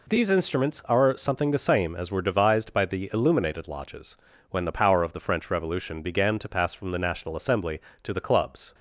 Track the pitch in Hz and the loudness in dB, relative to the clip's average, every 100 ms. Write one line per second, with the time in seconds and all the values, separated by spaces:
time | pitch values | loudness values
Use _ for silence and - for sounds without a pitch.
0 | - 226 208 190 - 135 139 - - 120 | 0 0 4 2 2 0 0 -2 0 4
1 | 135 127 - 127 147 143 - 131 85 85 | 4 2 -4 0 0 0 2 2 2 -4
2 | 87 95 92 92 104 110 - 104 95 98 | -2 -2 0 4 4 4 0 -2 -2 -2
3 | 95 110 135 156 82 78 78 71 69 73 | -4 0 2 2 0 -6 -10 -10 -10 -14
4 | - - _ _ _ 92 87 - 104 92 | -16 -18 _ _ _ -4 -4 2 4 4
5 | 85 82 - 87 - 87 80 90 - 80 | 2 -4 -4 -4 -2 -4 -2 -6 -6 -8
6 | 82 87 101 107 - 92 87 - 95 87 | -4 0 0 0 -4 -2 -2 -4 -6 -2
7 | 87 82 - 80 - 120 85 78 - _ | -4 -4 -8 -6 0 0 -2 -8 -12 _
8 | - 90 - 113 76 - - _ | -8 -8 2 2 2 -8 -18 _